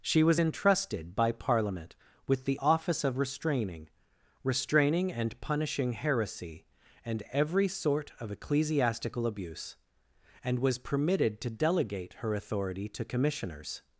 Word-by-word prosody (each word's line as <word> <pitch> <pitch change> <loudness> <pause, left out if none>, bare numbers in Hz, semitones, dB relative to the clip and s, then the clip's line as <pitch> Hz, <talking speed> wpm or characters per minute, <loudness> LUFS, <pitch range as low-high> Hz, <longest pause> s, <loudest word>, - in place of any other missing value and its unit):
She 160 - +4
was 165 +1 +6
entrusted 170 - +2
by 115 +1 +3
Parliament 105 -8 -1 0.3
with 135 -1 +2
the 135 0 0
office 160 +1 +3
of 135 -3 0
restraining 130 - -2 0.6
restraining 145 +7 +3
and 115 -4 -4
punishing 150 -5 -1
heresy 110 - -2 0.4
and 110 -3 -4
every 155 +8 +3
sort 150 -6 0
of 115 -3 -7
ecclesiastical 120 -3 0
abuse, 95 -8 -6 0.7
and 125 -1 0
was 130 -1 +2
permitted 140 - +1
to 120 - -3
delegate 110 - 0
her 110 -2 -2
authority 100 -1 -3
to 110 +2 -6
commissioners. 125 - -2
125 Hz, 125 wpm, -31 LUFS, 110-150 Hz, 0.7 s, was